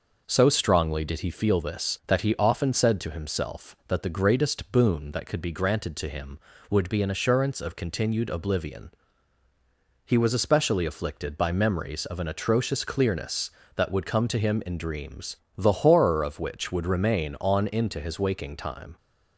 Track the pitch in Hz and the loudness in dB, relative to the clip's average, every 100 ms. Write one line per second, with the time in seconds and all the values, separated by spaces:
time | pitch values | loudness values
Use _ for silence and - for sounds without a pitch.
0 | _ _ - - 131 - - 90 80 78 | _ _ -2 4 6 4 4 4 4 -2
1 | 78 82 - - 107 92 76 - - - | -2 -4 -4 -2 0 2 0 -6 -6 -6
2 | - - 107 - 104 120 139 127 117 95 | 0 2 2 2 2 2 0 4 2 2
3 | - 78 78 - - - - - _ 90 | -4 -8 -6 -4 -4 -8 -16 -20 _ -2
4 | 92 82 98 127 143 - - 123 120 80 | -2 2 4 4 0 -2 0 4 4 2
5 | 73 76 - 92 87 80 95 107 90 73 | -4 -8 -6 -6 -6 0 0 0 -4 -6
6 | 76 73 67 71 _ - - 101 92 104 | -8 -8 -10 -14 _ -20 0 0 2 0
7 | 98 95 - 127 139 - 87 - 87 - | 0 0 2 2 0 -4 -8 -6 -6 -2
8 | 110 113 117 85 95 92 76 55 52 _ | 0 0 -2 -2 0 0 -2 -10 -16 _
9 | _ _ _ _ _ _ _ _ _ _ | _ _ _ _ _ _ _ _ _ _
10 | _ 120 117 120 - 151 - 98 80 - | _ 2 4 0 2 2 4 0 0 -2
11 | 78 - 71 76 85 90 110 87 69 76 | -6 -4 -8 -2 0 2 2 0 -6 -8
12 | - 90 82 76 - 113 - 139 - - | -6 -4 -4 -4 2 2 2 -4 -4 0
13 | 123 87 - - - _ _ - 90 95 | 2 0 -4 -6 -6 _ _ -2 0 0
14 | - 110 117 117 107 107 - 85 82 76 | 0 0 0 0 0 0 -2 -6 -4 -6
15 | 71 69 - - _ - 101 95 147 170 | -8 -10 -12 -14 _ 2 2 6 6 8
16 | 104 78 73 - 82 - - 90 85 90 | 6 2 -2 -4 -6 -6 -4 -2 0 0
17 | 104 104 76 71 98 98 104 110 113 - | 2 0 -2 -4 0 2 0 -2 -2 -4
18 | 78 80 98 95 73 73 78 - - 80 | -6 -2 -2 -2 -6 -8 -8 -10 -14 -18
19 | _ _ _ | _ _ _